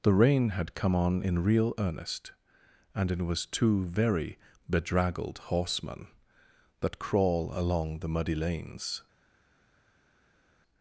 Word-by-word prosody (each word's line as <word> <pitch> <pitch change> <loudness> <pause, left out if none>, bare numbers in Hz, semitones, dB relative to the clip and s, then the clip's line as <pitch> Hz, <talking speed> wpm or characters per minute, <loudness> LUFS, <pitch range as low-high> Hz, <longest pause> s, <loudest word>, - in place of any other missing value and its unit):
The 105 -4 +6
rain 120 +4 +6
had 90 -5 -4
come 95 -2 +1
on 90 +1 +2
in 85 -3 0
real 110 +3 +4
earnest, 95 -6 -4 0.6
and 95 -2 0
it 90 0 -1
was 85 -2 -1
two 105 -5 +2
very 105 +5 0 0.3
bedraggled 90 +1 0
horsemen 90 0 -3 0.7
that - - -3
crawl 90 -5 +1
along 85 -3 -1
the 80 - -6
muddy 80 0 -1
lanes. 80 +1 -4
90 Hz, 115 wpm, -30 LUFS, 85-100 Hz, 0.7 s, The